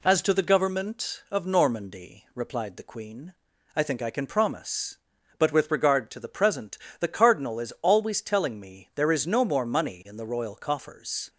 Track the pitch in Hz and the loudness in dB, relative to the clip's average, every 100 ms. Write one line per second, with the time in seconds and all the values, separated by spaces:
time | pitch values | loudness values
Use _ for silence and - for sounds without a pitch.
0 | 180 190 - 190 175 190 190 190 202 226 | 4 4 4 0 4 4 4 -2 -6 -8
1 | - - _ 196 175 185 143 113 101 95 | -10 -12 _ -4 2 4 4 2 -6 -12
2 | 90 110 _ - 117 123 107 92 - 117 | -16 -20 _ -8 -4 -4 -6 -10 -12 -12
3 | 107 113 165 _ _ _ _ - 151 127 | -12 -12 -16 _ _ _ _ -2 -2 -2
4 | 117 143 139 208 214 101 - - - - | -2 -4 -2 0 0 -2 -10 -8 -10 -14
5 | _ _ _ _ 156 151 147 151 147 139 | _ _ _ _ 4 4 2 2 4 2
6 | 110 123 110 - 208 151 107 - - - | 0 -12 -12 0 0 0 -10 -16 -20 -6
7 | 170 - 233 175 135 113 120 - 175 214 | -6 6 6 6 0 -4 -6 -2 2 4
8 | 214 208 - 202 156 107 98 95 - - | 2 -6 0 0 0 -6 -12 -18 -12 -2
9 | 151 156 135 226 233 139 117 135 151 90 | 0 2 2 0 2 0 0 -2 -2 -8
10 | 95 107 113 120 113 104 - 147 - - | -14 -10 -6 -4 -4 -6 -4 -4 -4 -16
11 | - - - | -10 -10 -10